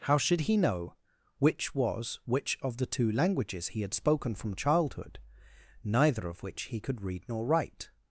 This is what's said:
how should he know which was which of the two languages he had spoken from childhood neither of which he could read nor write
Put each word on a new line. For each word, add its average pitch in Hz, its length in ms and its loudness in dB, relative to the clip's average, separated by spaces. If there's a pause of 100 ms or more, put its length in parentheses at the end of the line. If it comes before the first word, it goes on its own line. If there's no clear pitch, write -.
how 143 120 4
should 165 240 2
he 214 160 2
know 95 380 0 (420)
which - 380 2
was 117 500 -2
which - 380 0
of 123 140 -4
the 127 100 0
two 117 240 0
languages 127 580 0
he 110 120 -4
had 98 120 -2
spoken 151 400 0
from 101 220 -4
childhood 147 640 0 (640)
neither 110 440 2
of 87 140 -8
which - 320 -8
he 113 60 -4
could 113 240 -4
read 92 260 -4
nor 113 160 -4
write 143 460 -2 (180)